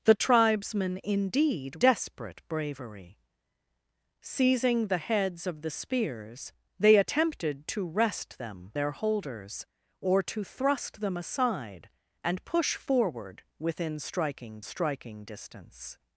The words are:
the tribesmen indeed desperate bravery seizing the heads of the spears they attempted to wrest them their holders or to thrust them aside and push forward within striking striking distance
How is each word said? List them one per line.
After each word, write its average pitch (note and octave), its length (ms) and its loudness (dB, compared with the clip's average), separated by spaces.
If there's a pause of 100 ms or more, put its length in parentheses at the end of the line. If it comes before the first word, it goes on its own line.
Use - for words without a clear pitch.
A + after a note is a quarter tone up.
the A3 120 8
tribesmen G#3+ 880 2
indeed G3 800 0
desperate D#3+ 680 2
bravery A#2+ 720 -6 (1040)
seizing B3 680 2
the F3 120 0
heads F#3+ 480 0
of D#3 160 -6
the D#3+ 80 -4
spears B2+ 800 -4 (260)
they G#3+ 160 8
attempted G3 720 0
to G3 160 -2
wrest F#3+ 540 -2
them G2+ 380 -10
their D3 160 0
holders D3 760 -4 (360)
or F#3+ 200 4
to G3+ 240 -6
thrust - 560 -2
them G3 160 -2
aside D#3 720 -4 (340)
and F3+ 220 -2
push - 300 0
forward C3 680 0 (180)
within D#3+ 400 -4
striking B2+ 640 -4
striking B2 640 -6
distance - 720 -14 (200)